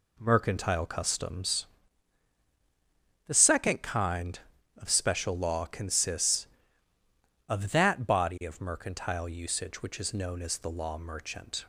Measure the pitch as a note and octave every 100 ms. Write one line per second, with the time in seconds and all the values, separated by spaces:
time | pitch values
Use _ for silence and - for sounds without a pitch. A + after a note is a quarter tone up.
0 | _ _ A2 A2+ - F#2+ - E2+ E2 -
1 | F2 - - F#2 F#2+ - - _ _ _
2 | _ _ _ _ _ _ _ _ _ _
3 | _ _ - D3+ - D4+ A3 E3 - A#2
4 | F#2+ F2 F2 E2+ - _ _ - - -
5 | - F2 - F2 F2 E2 E2 - G2 -
6 | - E2 - - - _ _ _ _ _
7 | _ _ _ _ - G#2+ G2+ D3+ G3 D3
8 | A#2 G2 F2 F2+ F2 - F2+ E2 - F2+
9 | - F2 E2+ E2+ E2+ - F#2 - - -
10 | G2 G#2 F2+ F2+ E2+ - E2 E2+ D#2+ D#2+
11 | E2 D#2+ - - - -